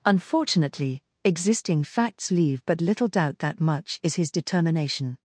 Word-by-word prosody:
Unfortunately, 175 - +1 0.2
existing 185 -3 +2
facts 230 +4 -2
leave 150 -8 +1
but 170 -1 0
little 210 +7 +2
doubt 180 -9 0
that 150 +2 -4
much 155 -1 -1
is 165 -4 0
his 165 -5 -1
determination. 155 -6 -1
170 Hz, 135 wpm, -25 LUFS, 145-195 Hz, 0.2 s, existing